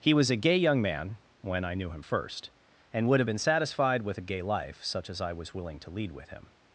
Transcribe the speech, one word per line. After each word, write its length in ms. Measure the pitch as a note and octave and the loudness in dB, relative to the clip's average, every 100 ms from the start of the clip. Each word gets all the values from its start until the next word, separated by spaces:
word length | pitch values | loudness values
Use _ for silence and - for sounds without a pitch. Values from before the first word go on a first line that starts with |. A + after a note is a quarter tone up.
He 140 | D3+ | 6
was 160 | D3+ B2+ | 6 6
a 40 | |
gay 220 | A#2+ D#3+ F3+ | 4 4 4
young 240 | E3 C#3 | 4 4
man 380 | G2+ D2+ E2 A2 _ _ | 2 0 -6 -10 _ _
when 220 | G2+ F#2 | -4 -2
I 120 | F2+ | -2
knew 160 | F#2 F2+ | -4 -4
him 100 | D#2 | -8
first, 520 | - G#2 B1 - - _ _ _ _ | -2 -4 -2 -12 -16 _ _ _ _
and 140 | A#2 A#2 | 0 4
would 120 | C3+ | 4
have 80 | A#2 | 4
been 120 | G#2+ | 2
satisfied 640 | D#3+ D#3+ D3 - C3+ B2+ | 2 2 0 0 2 2
with 160 | G2+ G2 | -2 -6
a 100 | F#2+ | -4
gay 140 | F#2+ | -4
life 420 | F#2 G2+ C#2 C#2+ | -2 -2 -4 -10
such 260 | - F#2+ F2 | -6 -6 -8
as 120 | F2 | -6
I 100 | F2+ | -6
was 220 | E2+ E2 | -6 -8
willing 260 | F#2+ F2 D2 | -8 -8 -10
to 120 | - | -10
lead 200 | F#2 G2+ | -6 -6
with 180 | C#2 C#2 | -8 -14
him. 200 | C#2+ - _ _ | -18 -18 _ _